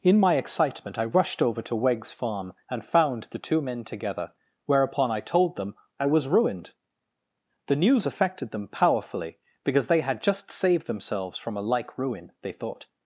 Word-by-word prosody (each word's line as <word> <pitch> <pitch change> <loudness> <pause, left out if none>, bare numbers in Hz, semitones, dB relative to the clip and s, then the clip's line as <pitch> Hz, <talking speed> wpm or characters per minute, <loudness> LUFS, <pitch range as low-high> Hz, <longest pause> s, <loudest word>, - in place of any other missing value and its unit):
In 190 +3 +7
my 185 -3 +6
excitement 145 -6 0
I 115 - 0
rushed 165 +10 +2
over 115 -1 0
to 115 - -4
Wegg's 120 -1 +1
farm 100 -6 -5 0.2
and 120 -4 -4
found 140 -6 +2
the - - -7
two 160 0 0
men 125 -4 -5
together, - - -5 0.3
whereupon 135 -2 +2
I 110 - -1
told 175 +9 +2
them 100 +1 -5 0.2
I 140 - +1
was 150 -1 +3
ruined. 135 - +2 1.0
"The 140 - +3
news 215 - +4
affected 185 - -1
them 105 -2 -6
powerfully 80 -2 0 0.3
because 140 0 +2
they 165 -1 +4
had 135 -3 -3
just 200 -1 +1
saved 180 -3 +2
themselves 95 -2 -3
from 115 - -6
a 100 - -3
like 120 +4 -2
ruin, 130 -2 -4
they - - -6
thought. - - -9
130 Hz, 180 wpm, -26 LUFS, 110-165 Hz, 1.0 s, In